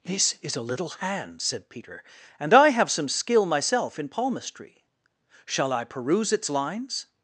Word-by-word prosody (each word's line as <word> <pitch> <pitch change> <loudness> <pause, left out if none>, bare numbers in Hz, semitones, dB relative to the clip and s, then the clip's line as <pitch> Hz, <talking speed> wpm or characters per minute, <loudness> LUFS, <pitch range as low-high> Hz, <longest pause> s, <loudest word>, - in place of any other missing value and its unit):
"This 190 +2 +2
is 155 - -5
a - - -6
little 125 +8 -6
hand," 185 - -7
said - - -3
Peter, - - -17 0.3
"and 150 +9 +1
I 285 +4 +11
have 230 -7 +2
some 150 -6 -1
skill 225 - +3
myself 170 - -1
in 145 - -6
palmistry. 240 - -7 0.6
Shall 135 -1 -2
I 120 - -2
peruse 150 - -1
its 210 - 0
lines?" 200 - -4
180 Hz, 165 wpm, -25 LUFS, 140-230 Hz, 0.6 s, I